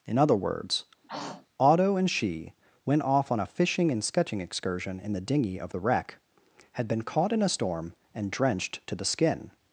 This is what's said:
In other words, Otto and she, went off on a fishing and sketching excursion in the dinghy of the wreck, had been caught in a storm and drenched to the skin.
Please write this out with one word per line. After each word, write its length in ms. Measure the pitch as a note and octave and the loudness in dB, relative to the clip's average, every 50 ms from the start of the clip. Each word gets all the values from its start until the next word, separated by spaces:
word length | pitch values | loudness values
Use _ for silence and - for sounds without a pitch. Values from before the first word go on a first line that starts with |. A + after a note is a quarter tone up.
| _ | _
In 120 | - A2+ | 0 2
other 180 | B2+ D3+ D3+ A#2+ | 4 6 6 4
words, 500 | G2+ F#2 F2 E2+ E2 - F#2 - - - _ - _ _ _ - - - - - - _ _ _ - | 2 2 -2 -4 -4 -4 -4 -6 -6 -6 _ -20 _ _ _ -10 -10 -10 -10 -12 -14 _ _ _ 4
Otto 380 | C3+ C#3 D#3+ E3+ F#3 G3 G3+ | 6 6 6 6 4 2 2
and 120 | F#3 F#3 F3+ | 2 0 0
she, 440 | - - A#2+ G2 E2 D#2+ E2 F2+ _ _ _ _ _ _ _ | 0 0 -2 -2 -4 -4 -8 -12 _ _ _ _ _ _ _
went 180 | C3 C#3 D#3 - | 0 0 2 2
off 280 | C3+ C#3 C#3+ C#3 - | 4 2 2 2 2
on 80 | B2+ A2 | 0 -2
a 60 | F#2+ | -2
fishing 460 | - _ - F3 F3 - - F3 D#3+ | -4 _ 0 0 0 2 2 2 2
and 120 | C3 G#2+ G#2 | 2 0 -2
sketching 380 | - - F3 E3+ - - G2+ | 0 0 0 0 0 -2 -6
excursion 580 | F2+ E2+ - - - F#2+ F#2 F2+ - F#2+ F#2 F#2 | -4 -6 -8 -4 -2 -2 -2 -2 -4 -6 -8 -6
in 140 | F#2+ G#2 G2+ | -4 -4 -4
the 80 | F#2 | -4
dinghy 380 | F#2 - - D3 B2 F#2+ F#2 F2+ | -2 0 2 2 2 0 -2 -6
of 140 | E2 F2+ | -8 -6
the 80 | - F#2 | -6 -2
wreck, 380 | F2+ A#2 B2 F2 - - - _ _ _ _ _ _ _ _ - - _ _ | 0 2 2 2 0 -4 -18 _ _ _ _ _ _ _ _ -20 -20 _ _
had 140 | - A#2+ | -6 -2
been 160 | G#2+ A2+ A2+ A2 | -2 -2 -2 -2
caught 300 | - - D#3+ E3+ G#3+ A3+ | -2 0 0 0 2 2
in 100 | A3 G#3 | 0 0
a 60 | F3+ | 0
storm 440 | - - A#2 F#2 E2+ E2 D#2+ E2+ - _ _ _ _ | 0 -2 -2 -2 -2 -4 -6 -8 -12 _ _ _ _
and 160 | A2 G#2 G2 | -6 -4 -4
drenched 540 | F#2+ - C3 C3+ - F#2 - - - - _ | -2 0 2 2 2 0 -4 -6 -10 -14 _
to 80 | - - | -8 -6
the 100 | F2+ G2 | -4 -4
skin. 460 | - - - D#3+ D#3+ A#2+ - A2+ A2 _ _ _ _ | -6 0 2 2 2 2 -2 -8 -14 _ _ _ _